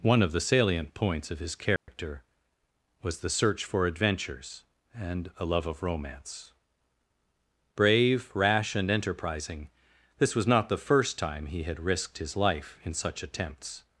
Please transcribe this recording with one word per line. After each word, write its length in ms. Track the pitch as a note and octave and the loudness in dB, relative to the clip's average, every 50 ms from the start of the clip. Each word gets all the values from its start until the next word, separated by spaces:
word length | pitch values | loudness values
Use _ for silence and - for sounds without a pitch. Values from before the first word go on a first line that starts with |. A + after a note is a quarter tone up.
One 220 | - A2 A#2+ A#2+ G2 | 6 6 6 6 4
of 80 | E2 | 4
the 100 | D#2+ E2+ | 2 -2
salient 540 | - - C3 C3 A#2 G2 F2+ E2+ D#2 D2 _ | 2 4 4 4 4 4 2 0 -2 -6 _
points 340 | - A2+ G2 E2+ D2+ D2 - | -2 0 0 0 -2 -4 -8
of 80 | E2+ | -8
his 160 | D#2 E2 D#2+ - | -8 -8 -10 -10
character 680 | _ - - G2+ - _ - _ - F2 D#2 C#2+ C2+ _ _ _ _ _ _ _ _ _ _ _ _ _ _ _ _ - | _ 0 0 0 0 _ -10 _ -10 -10 -10 -10 -12 _ _ _ _ _ _ _ _ _ _ _ _ _ _ _ _ -6
was 160 | - - - | -6 -6 -4
the 100 | - F2 | -4 -4
search 360 | - - A#2+ G#2+ G2 - - | 0 2 2 2 0 -2 -6
for 200 | - - G2 F2+ | -4 -2 0 0
adventures 760 | F2 D#2+ E2+ G#2+ G#2 G2 F2 - - C#2 C2 - - - - _ _ _ _ _ _ _ | 0 0 0 0 0 0 -2 -4 -10 -10 -12 -14 -16 -18 -18 _ _ _ _ _ _ _
and 340 | A#2+ G2+ F2 F2+ F#2 E2+ F2 _ | -10 -8 -6 -6 -6 -6 -8 _
a 80 | - F2+ | -6 -2
love 220 | E2+ E2+ E2+ E2 | 0 0 0 0
of 160 | E2 D#2 - F#2 | -2 -6 -4 -4
romance. 720 | F2+ E2+ D#2 C#2+ C#2+ C2+ C2+ - - - - - - _ _ _ _ _ _ _ _ _ _ _ _ _ _ _ _ _ _ _ _ _ _ _ _ _ | -4 -2 -4 -6 -8 -12 -14 -14 -16 -16 -16 -16 -20 _ _ _ _ _ _ _ _ _ _ _ _ _ _ _ _ _ _ _ _ _ _ _ _ _
Brave, 560 | - G#2 G#2 A2 A#2 A#2+ B2 B2+ B2 - - - | 4 6 6 6 6 6 4 2 0 -2 -6 0
rash, 420 | G2 F#2+ G2+ G#2+ G#2+ G#2+ - - | 4 4 6 6 4 2 0 -2
and 140 | G#2 F#2+ F#2 | 0 2 2
enterprising, 800 | G#2 A2 G2+ G2 F2 - - E2 D#2+ D#2 - - E2+ D2+ D2+ - _ _ _ _ _ _ _ _ _ | 2 0 0 -2 -4 -4 -4 -6 -4 -6 -8 -10 -10 -12 -12 -16 _ _ _ _ _ _ _ _ _
this 180 | _ C#3+ C3 - | _ 0 2 2
was 120 | A#2+ G2+ | 0 4
not 220 | A2+ B2 A2+ G#2 - | 6 4 4 4 2
the 140 | G2+ F2+ - | -2 -4 2
first 360 | - D3 C#3 A#2+ - - - | 2 4 4 4 0 -4 -4
time 260 | F2 D#2 D2 D2+ D2+ | -6 -4 -4 -8 -8
he 180 | D2 F2 F2 D#2 | -6 -6 -6 -4
had 160 | E2+ D#2 D2 | -6 -6 -4
risked 380 | D#2+ F#2 F#2 F2 - - _ | -2 -2 0 0 -2 -10 _
his 180 | - D#2+ D2+ - | -10 -10 -6 -2
life 440 | G2 G2+ G2 E2+ D2 - - - - - | 2 2 2 2 0 -6 -14 -20 -10 -10
in 120 | F2 D#2+ | -6 -6
such 260 | - - F2 - - | -4 -4 -4 -6 -6
attempts. 600 | - D2 - - F#2 D#2 C#2+ _ - - - - _ _ _ _ | -12 -10 -6 -6 -6 -6 -8 _ -16 -16 -16 -16 _ _ _ _